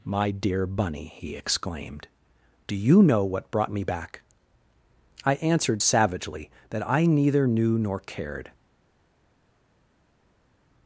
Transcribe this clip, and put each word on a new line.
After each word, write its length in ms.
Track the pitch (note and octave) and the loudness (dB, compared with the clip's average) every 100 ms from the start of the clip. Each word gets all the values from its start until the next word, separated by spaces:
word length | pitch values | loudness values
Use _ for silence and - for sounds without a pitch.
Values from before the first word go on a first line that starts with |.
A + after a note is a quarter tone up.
"My 280 | - G2+ G#2 | -4 -2 -2
dear 340 | G2+ G2+ F#2 | -2 -2 0
Bunny!" 480 | F#2+ G2 F#2+ D2 D#2 | -2 -2 -4 -4 -12
he 200 | - - | -12 -12
exclaimed. 720 | - - - F#2+ D#2 C#2 D2 - _ _ _ _ _ | -10 -6 -6 -4 -8 -10 -14 -18 _ _ _ _ _
"Do 80 | - | -8
you 300 | G2+ A2 F#3 | -2 6 8
know 200 | F3+ A2 | 8 6
what 280 | G2 F#2+ - | 2 -2 -2
brought 200 | G#2+ G#2+ | -2 -2
me 120 | G#2 | -4
back?" 400 | F#2 F2 E2+ - _ _ _ _ _ _ _ _ _ - | -4 -6 -8 -16 _ _ _ _ _ _ _ _ _ -4
I 100 | C#3 | -2
answered 480 | C#3 D#3+ E3 - A2 | 0 0 0 0 -2
savagely 680 | - A#2 G#2+ F2 - D#2 D2+ - _ | 2 2 2 0 -8 -10 -14 -20 _
that 180 | G#2+ G#2+ | -8 -2
I 160 | C3+ E3+ | 2 4
neither 400 | D3 C#3+ C#3 C3+ | 4 2 2 2
knew 320 | A2+ A2+ A2+ | 2 2 0
nor 220 | G#2 F#2+ | -2 -4
cared. 500 | - - D2 C#2 - _ _ _ _ _ _ _ _ _ _ _ _ _ _ _ _ _ _ _ _ _ _ _ | -8 -10 -8 -10 -14 _ _ _ _ _ _ _ _ _ _ _ _ _ _ _ _ _ _ _ _ _ _ _